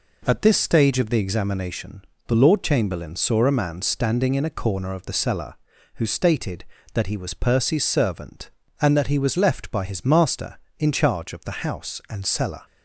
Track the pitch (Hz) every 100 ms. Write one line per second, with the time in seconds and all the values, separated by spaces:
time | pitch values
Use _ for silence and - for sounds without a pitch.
0 | _ _ - 123 214 214 - 165 143 127
1 | 110 117 95 107 98 95 92 - - 95
2 | - _ - 113 135 202 - 139 104 90
3 | 82 95 - 113 127 139 90 82 - -
4 | 110 120 131 135 156 - 113 95 95 95
5 | - - 127 95 64 - _ _ _ -
6 | 113 - 175 156 101 90 - - - -
7 | 98 101 90 - - 127 - 156 - 156
8 | 107 85 69 - - _ _ _ 147 147
9 | 139 143 135 170 190 - - 107 95 98
10 | 127 160 156 - 92 - _ _ 151 -
11 | 139 92 85 87 - - 160 90 - -
12 | - 104 95 - 117 76 - _